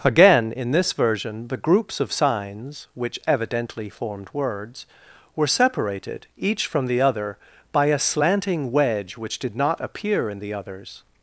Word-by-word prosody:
Again, 165 - +8
in 125 +1 -5
this 170 +5 +3
version 110 +1 -1
the 130 - -4
groups 190 - +2
of - - -2
signs, 120 0 -2
which 120 -1 -5
evidently 120 -3 -1
formed 100 -2 -8
words, 120 -5 -5 0.5
were 150 -1 +1
separated, 135 - 0
each 210 +2 0
from 140 -5 -1
the 125 0 +1
other, 105 -7 +1 0.4
by 145 -2 +4
a 150 -1 +3
slanting 160 -1 +1
wedge 115 -8 0
which 110 0 -6
did 125 -5 -6
not 140 +5 +1
appear 210 - -2
in 100 -1 -9
the 105 +1 -7
others. 100 -1 -11
125 Hz, 155 wpm, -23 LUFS, 105-150 Hz, 0.5 s, Again